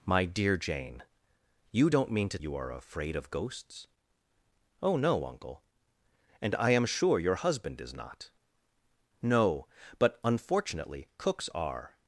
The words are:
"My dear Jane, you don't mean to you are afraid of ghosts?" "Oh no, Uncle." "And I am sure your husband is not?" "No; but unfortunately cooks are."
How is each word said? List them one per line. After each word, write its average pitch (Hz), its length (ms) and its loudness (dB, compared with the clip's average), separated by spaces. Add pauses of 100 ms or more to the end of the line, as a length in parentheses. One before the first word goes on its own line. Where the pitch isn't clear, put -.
"My 92 200 4
dear 98 320 2
Jane, 65 460 -6 (680)
you 143 200 4
don't 135 220 2
mean 104 180 0
to - 80 -8
you 73 180 -6
are 65 160 -6
afraid 76 460 -6
of 71 120 -6
ghosts?" - 600 -8 (920)
"Oh 185 160 0
no, 127 280 0
Uncle." - 400 -12 (760)
"And 104 140 0
I 117 160 2
am 120 160 6
sure 160 320 2
your 90 160 2
husband 101 460 -2
is 64 120 -10
not?" - 380 -14 (920)
"No; 110 460 4 (320)
but 120 240 4
unfortunately 113 960 -2
cooks - 320 -2
are." 73 480 -6 (100)